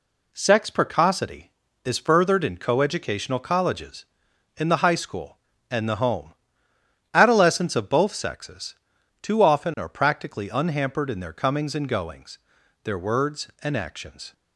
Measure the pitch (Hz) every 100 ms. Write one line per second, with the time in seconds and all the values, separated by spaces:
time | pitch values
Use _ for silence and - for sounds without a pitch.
0 | _ _ _ - - 208 - - 156 -
1 | 175 185 98 73 - _ _ _ 127 120
2 | - 165 185 196 143 90 - 123 143 170
3 | - 101 - 127 - 180 180 104 73 -
4 | - _ _ _ _ - 160 165 180 170
5 | - 95 71 _ _ _ _ 120 110 107
6 | 127 95 78 _ _ _ _ _ _ _
7 | _ 165 220 220 175 - 175 120 101 143
8 | 196 - 87 67 - 90 - _ _ _
9 | _ _ - 220 185 147 175 151 85 -
10 | 139 147 170 - 101 117 170 147 135 151
11 | 139 95 87 - 135 147 151 151 139 107
12 | 82 71 - - _ _ _ _ - 95
13 | 95 120 143 147 - _ 147 135 80 -
14 | 76 - - _ _